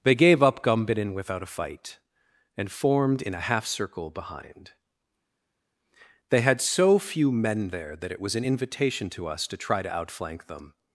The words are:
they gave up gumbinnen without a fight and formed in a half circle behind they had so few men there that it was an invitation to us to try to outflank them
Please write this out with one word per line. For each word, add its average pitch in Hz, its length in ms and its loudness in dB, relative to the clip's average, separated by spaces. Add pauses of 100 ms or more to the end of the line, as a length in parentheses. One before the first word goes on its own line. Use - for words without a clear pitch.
they 131 120 6
gave 160 260 6
up 139 220 4
gumbinnen 110 500 2
without 95 300 -6
a 90 80 -14
fight - 480 -10 (580)
and 98 140 -6
formed 139 500 2
in 95 160 -6
a 90 140 -6
half 113 180 0
circle 87 440 -6
behind 76 600 -14 (1600)
they 127 100 6
had 131 200 4
so 190 380 4
few 151 320 0
men 110 380 0
there 82 260 -8
that 90 180 -10
it 90 80 -10
was 98 140 -4
an 113 100 -2
invitation 131 680 -2
to 85 180 -8
us 78 200 -6
to 95 100 -10
try 101 240 -2
to 90 120 -8
outflank 82 540 -10
them 73 260 -14 (200)